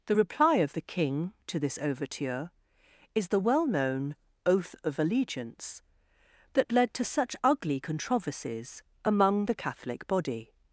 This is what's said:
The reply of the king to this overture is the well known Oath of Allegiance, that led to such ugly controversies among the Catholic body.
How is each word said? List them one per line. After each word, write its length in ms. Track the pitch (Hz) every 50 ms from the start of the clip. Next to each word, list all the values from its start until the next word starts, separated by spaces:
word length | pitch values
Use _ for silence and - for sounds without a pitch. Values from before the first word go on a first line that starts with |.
| _
The 80 | -
reply 440 | 208 208 208 _ - - 302 330 320
of 200 | - 156 139 -
the 80 | 160
king 520 | - - - 180 160 135 139 147 165 190 - _ _
to 120 | - -
this 200 | 160 143 139 -
overture 720 | - 143 147 135 127 139 - - - 147 131 123 127 156 175 _ _ _ _ _ _ _ _ _ _ - _ _
is 140 | 220 190
the 120 | - 214 196
well 260 | 185 226 254 311 339
known 500 | 285 196 143 135 131 131 135 139 143 147 _ _ _ _ _ _
Oath 300 | 175 185 196 170 - - - -
of 160 | 156 139 -
Allegiance, 840 | 156 165 220 262 262 - - 131 120 117 - - - - - - _ _ _ _ _ _ _ _ _ _ _ _ _ _ _
that 180 | 277 - -
led 220 | 233 247 247 233 -
to 100 | - 240
such 320 | - - 226 - - - -
ugly 380 | - - - - - 160 143 131
controversies 1040 | - - 156 151 - - 262 233 - - - - - 127 117 113 117 - - - _ _ _ _ -
among 420 | 214 208 202 196 196 202 208 208
the 80 | 202 226
Catholic 520 | - - 143 - - - 127 120 - - -
body. 460 | 196 185 160 - 117 113 110 _ _ _ _ _